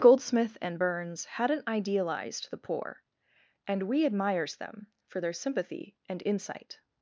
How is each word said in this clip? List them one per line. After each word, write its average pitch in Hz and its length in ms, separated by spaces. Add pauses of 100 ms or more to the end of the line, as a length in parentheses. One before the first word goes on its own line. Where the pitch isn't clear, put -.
Goldsmith 240 600
and 170 160
Burns 175 480
hadn't 277 420
idealized 196 840
the - 60
poor, - 460 (640)
and 196 160
we 269 220
admires 196 500
them - 320 (180)
for - 140
their 170 140
sympathy - 640 (100)
and 185 160
insight. - 540 (240)